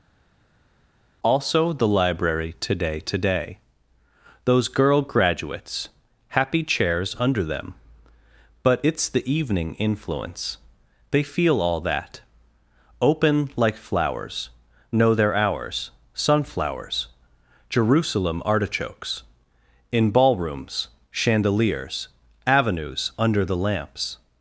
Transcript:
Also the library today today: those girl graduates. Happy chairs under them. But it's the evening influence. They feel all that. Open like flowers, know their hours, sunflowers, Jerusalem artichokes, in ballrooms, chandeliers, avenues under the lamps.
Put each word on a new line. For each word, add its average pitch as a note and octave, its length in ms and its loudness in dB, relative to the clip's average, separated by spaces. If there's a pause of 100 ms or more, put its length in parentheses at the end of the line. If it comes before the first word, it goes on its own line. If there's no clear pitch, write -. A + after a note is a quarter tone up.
(1200)
Also D#3+ 480 2
the B2 160 2
library E2+ 720 2
today E2+ 400 -2
today: F#2 600 -2 (840)
those B2+ 220 4
girl C#3+ 340 2
graduates. - 880 -2 (400)
Happy D#3+ 340 0
chairs F2+ 560 -2
under B2 240 0
them. D2+ 320 -6 (880)
But B2+ 180 4
it's D#3 280 -2
the - 200 -2
evening A2+ 460 -2
influence. F#2 840 -4 (520)
They C#3+ 120 2
feel D3+ 380 0
all E2+ 200 0
that. D#2+ 400 -4 (800)
Open D3 560 2
like A2+ 180 2
flowers, C2+ 760 -4 (420)
know A2+ 200 4
their G#2+ 220 2
hours, E2+ 560 -2 (220)
sunflowers, F2 960 -2 (600)
Jerusalem A2 760 2
artichokes, - 760 -4 (680)
in A2+ 200 2
ballrooms, F#2 760 0 (240)
chandeliers, G2+ 960 0 (400)
avenues A2 680 0
under A2 260 2
the F2+ 140 0
lamps. F2+ 640 -4 (220)